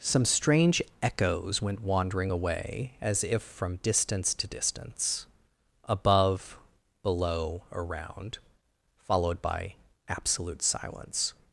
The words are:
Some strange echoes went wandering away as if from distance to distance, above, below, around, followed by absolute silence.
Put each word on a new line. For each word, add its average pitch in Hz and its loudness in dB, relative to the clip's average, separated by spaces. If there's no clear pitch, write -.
Some 131 2
strange 165 4
echoes 90 0
went 101 -4
wandering 95 0
away 87 -2
as 107 0
if 107 0
from 90 -6
distance 107 0
to - -6
distance, - -4
above, 98 4
below, 87 0
around, 85 -8
followed 87 2
by 82 -4
absolute - -4
silence. - -4